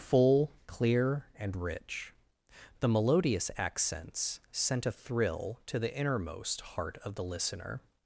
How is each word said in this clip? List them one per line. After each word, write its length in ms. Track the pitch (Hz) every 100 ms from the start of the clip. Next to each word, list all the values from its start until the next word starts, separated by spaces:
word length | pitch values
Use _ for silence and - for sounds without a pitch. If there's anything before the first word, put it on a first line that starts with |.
Full, 500 | - 131 127 139 151 - -
clear, 600 | - 117 120 127 143 -
and 200 | - 104
rich, 580 | 92 87 - - - - _ _ _ _ - - -
the 80 | 123
melodious 600 | 110 113 165 160 92 -
accents 880 | - 90 - - 80 82 - - - _
sent 340 | - - 127
a 60 | 120
thrill 720 | - - 117 104 80 98 117 -
to 120 | 123
the 160 | 117
innermost 640 | 135 143 123 82 80 - -
heart 360 | - - 82 -
of 100 | 107
the 80 | 98
listener. 580 | 90 87 - 87 87 117 _ _